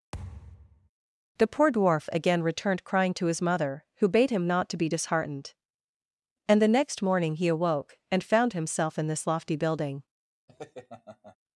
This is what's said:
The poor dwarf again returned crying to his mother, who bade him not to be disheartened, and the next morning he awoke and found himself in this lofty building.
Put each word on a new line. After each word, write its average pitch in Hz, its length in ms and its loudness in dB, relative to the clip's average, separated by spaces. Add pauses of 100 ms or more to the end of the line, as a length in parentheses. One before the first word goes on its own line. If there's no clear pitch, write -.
(1400)
The 220 80 6
poor 302 240 2
dwarf 190 420 2
again 170 300 2
returned 175 420 -2
crying 185 300 0
to 175 120 -2
his 165 160 0
mother, 160 420 -2 (120)
who 208 120 2
bade 226 220 4
him 180 160 0
not 180 240 0
to 180 60 -6
be 165 120 -2
disheartened, 156 680 -4 (920)
and 208 160 6
the 214 60 4
next 262 340 0
morning 180 340 0
he 175 120 0
awoke 160 500 -2 (120)
and 185 120 0
found 233 300 2
himself 160 460 -4
in 156 100 -2
this 156 180 -4
lofty 165 300 -2
building. 151 480 -4 (1500)